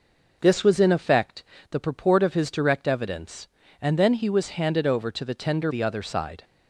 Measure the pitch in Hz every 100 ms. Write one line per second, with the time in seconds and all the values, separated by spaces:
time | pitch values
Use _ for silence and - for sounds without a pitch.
0 | _ _ _ _ 180 185 208 185 190 175
1 | - 131 107 - _ - _ 143 156 135
2 | 185 185 190 170 156 - 147 139 147 127
3 | 107 85 82 - - _ _ _ 143 156
4 | 208 233 220 196 185 - 160 160 147 123
5 | 113 - 123 123 160 156 160 127 110 107
6 | - 95 78 85 _ _